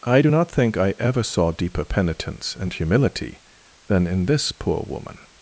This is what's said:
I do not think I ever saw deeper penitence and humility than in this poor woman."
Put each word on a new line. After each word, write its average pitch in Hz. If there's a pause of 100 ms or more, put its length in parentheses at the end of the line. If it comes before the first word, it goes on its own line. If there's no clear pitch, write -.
I 127
do 151
not 165
think 117
I 95
ever 123
saw 85
deeper 82
penitence -
and 90
humility 98 (480)
than 92
in 90
this 143
poor -
woman." - (240)